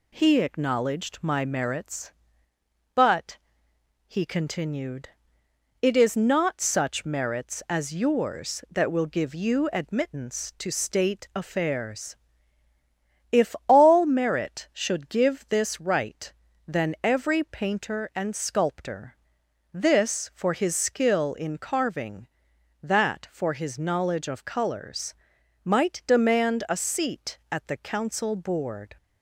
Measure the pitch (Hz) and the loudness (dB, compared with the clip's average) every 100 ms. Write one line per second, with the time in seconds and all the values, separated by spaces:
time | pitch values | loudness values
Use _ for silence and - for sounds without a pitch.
0 | _ - 311 285 151 - 147 123 131 151 | _ 2 4 4 2 -2 -2 0 -2 -4
1 | - - 165 143 135 135 123 139 - - | -8 -6 -2 0 0 -2 -2 -4 -8 -14
2 | - _ _ _ _ _ _ _ _ - | -14 _ _ _ _ _ _ _ _ 4
3 | 247 170 - - _ _ _ _ _ _ | 4 4 -2 -20 _ _ _ _ _ _
4 | _ 202 165 175 156 - 160 143 131 127 | _ -4 -2 -2 -4 -4 -6 -4 -6 -10
5 | - _ _ _ _ _ _ _ 254 254 | -14 _ _ _ _ _ _ _ 2 6
6 | 233 220 226 285 359 - - 190 139 - | 4 4 4 4 2 -2 -2 0 0 -4
7 | 156 147 123 120 - - - 170 143 160 | -4 -2 -2 -2 -6 -14 -4 -4 -4 -2
8 | 262 294 131 82 - - - - 139 165 | 0 0 -2 -6 -10 -10 -8 -2 0 0
9 | 156 170 151 156 214 254 311 180 160 214 | -2 -2 -4 -2 0 0 0 -2 -4 -4
10 | 339 143 123 - - _ 185 - - 196 | -4 -6 -8 -10 -12 _ -8 -4 -2 0
11 | 185 202 - - - 196 165 131 110 107 | 0 -2 -8 -10 -6 -4 -2 -2 -6 -12
12 | - - _ _ _ _ _ _ _ _ | -14 -16 _ _ _ _ _ _ _ _
13 | _ _ _ 240 226 - - 269 311 339 | _ _ _ 2 2 -2 6 10 10 8
14 | 330 254 247 143 98 - - - - 175 | 4 2 2 0 -4 -10 -18 -8 -4 -4
15 | 143 220 262 269 - 214 214 - 165 170 | -2 2 2 2 -2 0 0 -4 0 0
16 | 107 _ - _ _ _ - 170 160 - | 0 _ -18 _ _ _ -4 0 0 0
17 | 214 262 302 320 302 - 202 202 - 214 | 0 0 0 -2 -2 -4 -4 -4 -6 -8
18 | 220 - 202 208 - 214 160 - - 98 | -6 -6 -6 -6 -4 0 0 -2 -12 -12
19 | 123 _ _ _ _ _ _ 175 294 262 | -14 _ _ _ _ _ _ 0 4 4
20 | 220 - - _ 185 165 185 - - - | 2 -4 -8 _ -2 0 -2 -2 -4 0
21 | 254 190 147 - 160 151 - 262 254 160 | 2 2 0 -4 -8 -8 -4 -2 -2 -4
22 | 110 101 113 _ _ _ _ _ 151 196 | -8 -12 -18 _ _ _ _ _ 0 2
23 | 185 92 - - 175 139 156 127 160 175 | 2 -2 -14 -4 -4 -2 -6 -4 -2 0
24 | 180 170 151 131 - - 220 110 - - | 0 -2 -4 -8 -6 -4 -2 -4 -10 -12
25 | - - _ _ _ _ 180 214 349 - | -12 -14 _ _ _ _ 0 2 2 -4
26 | - 240 226 233 233 233 - 180 - - | 2 4 6 4 2 -2 -2 -4 -2 -2
27 | 302 156 - - _ 160 - 143 - 214 | -4 -6 -12 -14 _ -8 -6 -8 -4 -4
28 | 226 - 220 208 175 175 131 104 104 - | -4 -4 -4 -4 -2 -2 -2 -8 -14 -20
29 | _ _ | _ _